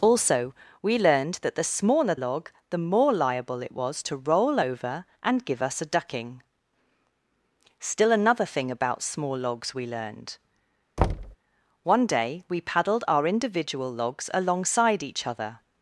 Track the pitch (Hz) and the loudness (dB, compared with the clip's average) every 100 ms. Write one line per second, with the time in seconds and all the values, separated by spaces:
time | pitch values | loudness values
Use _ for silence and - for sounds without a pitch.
0 | 214 240 - 131 127 - - - 202 233 | 6 4 4 2 -2 -10 -20 -4 0 4
1 | 180 139 143 185 139 - - - 202 302 | 6 4 2 -4 -4 -2 -4 0 2 4
2 | 247 151 127 143 - _ _ 175 165 202 | 2 0 -2 -4 -8 _ _ -4 0 4
3 | 285 202 131 127 123 127 127 131 127 147 | 4 4 2 0 -4 -6 -6 -4 -4 -4
4 | - 139 135 170 254 277 131 123 123 147 | -8 -6 2 4 4 2 -2 -2 -6 -6
5 | - _ - 254 240 123 127 - 156 170 | -12 _ -2 -2 -2 -2 -2 -4 -2 -4
6 | - 127 117 127 _ _ _ _ _ _ | -2 -10 -10 -14 _ _ _ _ _ _
7 | _ _ _ _ _ _ _ _ - - | _ _ _ _ _ _ _ _ -10 0
8 | 214 220 214 240 196 151 127 123 127 120 | 4 6 4 2 0 -2 -4 -2 -2 -2
9 | - - 143 131 127 120 - 135 120 117 | -6 -4 -4 -4 -4 -4 -8 -8 -6 -6
10 | 110 110 117 - _ _ _ _ _ - | -8 -10 -16 -18 _ _ _ _ _ 0
11 | - - - - _ _ _ _ 165 220 | 0 0 -12 -18 _ _ _ _ 2 2
12 | 240 127 117 165 - 175 - 175 170 226 | 4 2 0 -6 -6 -6 0 0 2 0
13 | - 151 156 220 254 180 151 139 127 117 | 2 2 2 0 0 -2 -4 -6 -6 -4
14 | 120 - - 185 180 180 185 - 233 202 | -4 -4 -4 -2 0 -2 0 2 2 2
15 | 143 - 127 120 107 117 _ _ | -4 -6 -6 -6 -8 -10 _ _